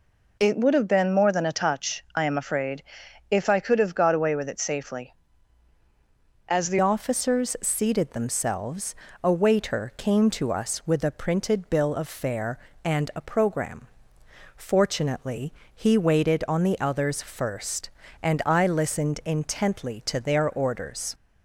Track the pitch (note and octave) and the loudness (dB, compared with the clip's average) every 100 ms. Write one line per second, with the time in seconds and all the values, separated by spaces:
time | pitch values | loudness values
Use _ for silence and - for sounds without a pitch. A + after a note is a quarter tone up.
0 | _ _ _ _ G#3 G#3+ B3+ D4 G3+ G3 | _ _ _ _ 2 4 4 4 4 2
1 | F#3 F#3+ G#3 F#3 E3 - F3 C#3 - - | 4 4 4 2 -2 0 0 0 -6 -10
2 | _ - D3+ C#3+ - C#3+ C3+ C#3 - - | _ -2 0 -2 -2 -4 -4 -8 -14 -20
3 | - - _ G3+ G3+ G3+ - A#3 G3+ F3 | -20 -20 _ 0 2 0 2 2 2 2
4 | E3 E3 D#3 D3 C#3 - - C#3+ - B2+ | 2 4 2 0 -4 -6 -4 -6 -6 -12
5 | B2+ _ _ _ _ _ _ _ _ _ | -12 _ _ _ _ _ _ _ _ _
6 | _ _ _ _ - F3+ F3 F#3+ F#3+ G#3+ | _ _ _ _ -2 0 2 2 2 2
7 | - B3+ - B3 B3 - - - G#3+ G#3+ | 0 -2 0 0 0 -4 -4 0 0 2
8 | D#3+ A#2+ A#2 - B2 F#2+ G#2+ F3 - - | 0 -2 -4 -2 -2 -2 -6 -8 -10 -12
9 | - - F3+ E3+ G#3+ A3 - A2+ A2 - | -20 -4 0 2 4 4 0 -4 -4 -4
10 | - G#3 G#3+ - B2+ F#2+ A2+ - - D#3+ | 2 4 4 2 -2 -2 -4 -6 -2 0
11 | D3+ - - F3+ - G#3+ F3+ D#3 D3 D3 | 0 -4 -2 -2 0 -2 0 0 2 -2
12 | D#3 - C3+ A#2 A2 B2+ - - E3 D3+ | -6 -6 -4 -2 -4 -8 -14 -8 -2 -2
13 | D3 - - - G#3+ D3+ - - - - | -2 -6 -4 0 0 0 -8 -10 -18 -20
14 | - _ - - - - - F#3+ G3+ - | -20 _ -20 -20 -20 -20 0 2 2 0
15 | D3 B2+ C3+ A2+ C#3 - - - A3 A3 | -2 -2 -6 -6 -8 -12 -20 -2 2 4
16 | E3 D#3 D#3 D#3+ - D#3+ F#3 F#3+ C#3 C#3 | 4 4 4 0 0 0 2 0 -2 0
17 | C#3+ C#3+ - - A#2+ G2 - - - _ | -2 -4 -10 -6 -6 -4 -8 -8 -10 _
18 | - - D#3+ D#3 - E3 F#3 D#3+ D#3 - | -20 -6 -2 0 2 2 4 2 0 0
19 | D3+ D3 - D#3 D3+ - G3+ G3 B2+ A2 | -2 -2 -2 -4 -4 -2 -2 -2 -6 -8
20 | - C3 A#2+ D3 D3+ - C3 A#2 D#2 - | -6 -4 0 0 0 0 -2 -2 -8 -8
21 | - - _ _ | -10 -10 _ _